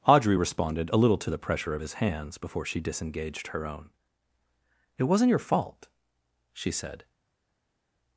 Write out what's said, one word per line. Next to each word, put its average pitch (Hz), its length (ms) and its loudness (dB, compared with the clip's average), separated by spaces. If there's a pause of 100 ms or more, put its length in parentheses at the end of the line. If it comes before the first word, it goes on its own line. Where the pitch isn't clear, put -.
Audrey 120 280 8
responded 82 580 -2
a 110 60 4
little 110 200 6
to - 120 -6
the 78 80 -4
pressure 82 360 -4
of 78 80 -6
his 78 160 -10
hands 80 420 -4
before 82 280 -8
she - 160 -6
disengaged 78 640 -8
her 80 180 -6
own. 76 260 -12 (1040)
"It 127 60 0
wasn't 202 260 4
your 190 100 4
fault," - 480 -4 (680)
she - 180 -4
said. - 340 -10 (1120)